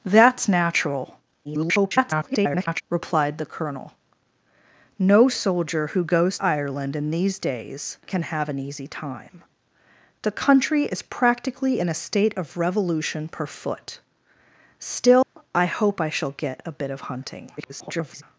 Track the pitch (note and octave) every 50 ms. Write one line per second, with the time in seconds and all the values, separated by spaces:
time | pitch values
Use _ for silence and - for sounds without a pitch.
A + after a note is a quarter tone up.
0 | _ F#3 G3 G#3+ A3+ B3 A#3+ - - - F#3+ F3 E3+ E3+ E3+ - - D3+ C#3+ C3+
1 | - - - _ _ _ _ _ _ D3 D3+ D3+ D#3+ E3 - G#3 G3 F#3+ - B3
2 | B3+ - F#3 D#3 D3+ - B3+ A#3+ G3+ D3 C#3+ F3+ - E3+ E3 - _ _ F3 E3
3 | - - - D#3 D3 D3 D3 D#3+ D#3 - - - D#3+ D3+ C#3 C#3 - F3 _ _
4 | _ _ _ _ _ _ _ _ _ _ _ _ _ _ _ _ _ _ _ -
5 | F#3 F#3+ G3+ G#3+ B3 C4+ - - - G3+ F3+ F3 E3+ D#3 - D#3 D3+ D3+ - F#3
6 | F3 D#3 F3 E3+ F3 F#3 - - G3+ F3+ D#3 D3 D3 C#3+ C3+ C#3+ C#3 C#3 C#3+ D3
7 | D3 D3+ D#3+ E3+ F#3 G3 F#3 - - D3+ B2+ A#2 G2+ G#2+ C3 C#3+ - - - _
8 | _ - - F3+ D#3 - E3 D#3 D3+ D3+ C#3 C3+ C3+ C#3 C#3 - C3+ C#3+ - -
9 | D#3+ C#3+ B2+ A2+ - - - E3+ - _ _ _ _ _ _ _ _ _ _ _
10 | _ _ _ _ - G#3+ - - - - C#4 C4+ B3+ - D4+ D4 C#4+ - - -
11 | - _ - - B3+ A#3+ A#3+ A#3+ - C4 - - C4+ C4 C4 - F3+ F3 D#3+ -
12 | - - - G3+ G3+ A3 - - E3 - - F3 E3+ F3 F#3 G#3+ G3 F3 E3 D#3
13 | D#3 - - D#3 D3+ D#3+ - - D#3 - - - - C#3 G#2+ - _ - - -
14 | _ _ _ _ _ _ _ _ _ _ _ _ _ _ _ _ - - - -
15 | - B3 B3 B3+ C4 _ _ - _ _ - F3 F3 E3+ - - A3 G#3 G3+ -
16 | E3 D#3 - - E3 C#3 C#3 - D#3 C3+ C3 - _ E3+ D3 _ C#3+ C3+ C3+ C3+
17 | - - C3+ B2+ C#3 - - - - - - - - _ - - - - - E3+
18 | D#3+ - - - - - _